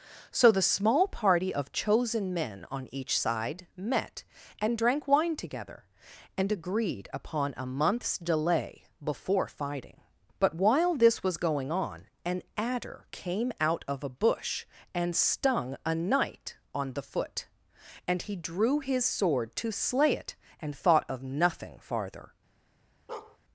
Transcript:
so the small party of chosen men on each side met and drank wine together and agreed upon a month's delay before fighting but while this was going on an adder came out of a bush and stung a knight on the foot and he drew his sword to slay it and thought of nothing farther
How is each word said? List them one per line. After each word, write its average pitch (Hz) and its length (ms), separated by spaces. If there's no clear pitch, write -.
so - 220
the 190 100
small 247 460
party 185 460
of - 180
chosen 214 640
men 113 380
on 135 200
each 135 280
side 120 560
met 214 480
and 226 160
drank 254 300
wine 302 280
together - 500
and 190 140
agreed 180 600
upon 143 460
a 127 80
month's 151 520
delay 160 680
before 151 440
fighting - 520
but - 160
while 277 420
this 233 260
was 180 140
going 147 340
on 110 380
an 180 180
adder 233 560
came 214 480
out 160 300
of 139 120
a 131 140
bush - 500
and 175 200
stung 147 720
a 165 100
knight 175 640
on 135 200
the 139 80
foot - 460
and 180 140
he 202 160
drew 208 420
his 262 260
sword 135 520
to 226 160
slay 262 420
it - 220
and 147 180
thought 165 320
of 131 140
nothing 135 560
farther 101 560